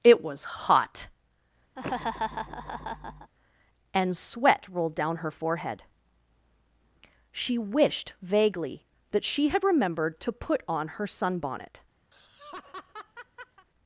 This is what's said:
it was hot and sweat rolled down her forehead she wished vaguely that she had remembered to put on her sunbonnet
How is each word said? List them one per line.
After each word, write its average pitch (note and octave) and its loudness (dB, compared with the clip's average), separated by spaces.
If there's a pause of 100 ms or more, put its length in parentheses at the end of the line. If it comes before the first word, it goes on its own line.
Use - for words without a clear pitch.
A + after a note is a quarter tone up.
it A#3 10
was D3+ -10
hot - 0 (3000)
and F#3 2
sweat - 2
rolled E3 -4
down D#3+ -2
her D#3 -6
forehead D#3 -6 (1500)
she - -2
wished A3+ 2
vaguely F#3+ 0 (300)
that G#3 2
she C#4+ 2
had F4+ 0
remembered E3+ 2
to A#3+ -2
put - -2
on D#3 -2 (120)
her G#3 -2
sunbonnet F3 -6 (2000)